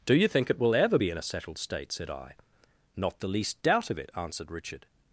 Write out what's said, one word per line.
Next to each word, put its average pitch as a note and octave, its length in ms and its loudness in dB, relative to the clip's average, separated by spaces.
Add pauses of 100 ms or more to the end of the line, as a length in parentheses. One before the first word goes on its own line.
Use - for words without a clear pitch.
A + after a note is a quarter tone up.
"Do B2+ 100 6
you G3 120 6
think C3+ 220 2
it - 100 0
will A#2 160 4
ever F#3 220 4
be G#2 160 2
in E2 80 -4
a D#2+ 40 -6
settled D#2+ 360 -8
state?" C#2+ 340 -6
said E2 180 -8
I. C2+ 220 -10 (640)
"Not F#2 260 -2
the G2+ 60 -4
least G2+ 360 -2
doubt - 280 2
of E2+ 80 -2
it," C2+ 160 -10
answered F2 360 -6
Richard. - 360 -10 (260)